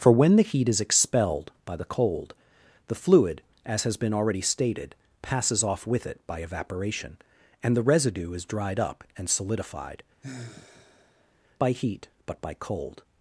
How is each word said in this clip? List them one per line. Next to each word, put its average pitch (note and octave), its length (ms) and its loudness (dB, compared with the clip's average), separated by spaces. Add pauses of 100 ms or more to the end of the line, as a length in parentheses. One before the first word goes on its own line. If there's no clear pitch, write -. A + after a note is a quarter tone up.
For B2+ 100 10
when D3 240 8
the G#3+ 160 4
heat B2+ 160 2
is G#2+ 140 2
expelled F#2 680 0 (120)
by F2+ 120 -8
the E2 100 -8
cold, - 480 -2 (540)
the - 120 -6
fluid, B2 440 4 (240)
as G#2+ 160 -2
has A2 140 -2
been G#2+ 180 0
already G#2+ 260 0
stated, G#2 540 -4 (260)
passes A#2+ 420 0
off F#2+ 220 -2
with A#2 220 -2
it - 180 -10
by E2 140 -8
evaporation, F2 800 -8 (440)
and A#2+ 160 2
the A#2 80 0
residue A2+ 480 0
is F2 100 -8
dried G2+ 360 -4
up E2+ 240 -4 (120)
and F2+ 140 -8
solidified, F#2 720 -6 (1600)
by B2+ 140 2
heat A#2+ 360 -4 (200)
but - 120 -12
by D#2 140 -8
cold.'" D2 480 -8 (180)